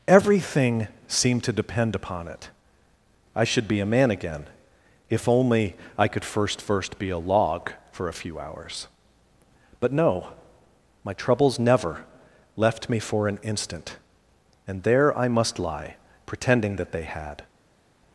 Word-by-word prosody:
Everything 160 - +5 0.2
seemed 120 0 +3
to - - -1
depend 110 +1 -1
upon 90 -3 -7
it; - - -14 0.9
I 110 - +2
should 115 0 +1
be 105 -2 +1
a 100 - -1
man 125 +6 +4
again, 85 -7 -5 0.6
if 115 +2 -2
only 120 -5 +3 0.2
I - - +5
could - - -6
first 105 -1 -2
first 100 -3 -3
be 100 -3 -5
a 85 - -3
log 90 +3 +1 0.2
for - - -6
a - - -7
few - - -10
hours. - - -10 0.9
But 125 +2 0
no; 145 - +2 0.7
my - - -6
troubles 125 0 +2
never 115 - +2 0.5
left 110 +2 +1
me 120 -3 0
for 105 -1 -1
an 100 0 -4
instant; 105 -6 -6 0.7
and 95 -1 -9
there 135 +6 +5
I 125 0 +2
must 115 -3 +1
lie, 85 -2 -6 0.3
pretending 120 -6 +1
that 90 -2 -6
they 80 - -5
had! 75 -2 -11
110 Hz, 145 wpm, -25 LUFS, 95-125 Hz, 0.9 s, Everything